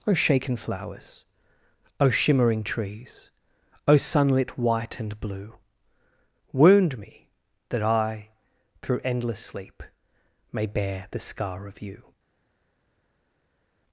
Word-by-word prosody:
O 205 - +4
shaken 135 -5 +2
flowers, 100 -2 -10 0.7
O 140 - +5
shimmering 120 -4 +3
trees, 105 +2 -7 0.6
O 150 +1 +8
sunlit 140 -3 +3
white 115 -1 -1
and 105 -2 -8
blue, 105 +1 -9 0.9
Wound 165 - +6
me, 100 - -18 0.4
that 115 -3 -3
I, 110 -1 -1 0.5
through 125 - -2
endless 120 -3 -3
sleep, 95 -4 -11 0.7
May 110 - -2
bear 100 -2 -5
the 120 - -6
scar 100 -2 -4
of 100 - -18
you. 100 -1 -14
115 Hz, 105 wpm, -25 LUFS, 105-130 Hz, 0.9 s, O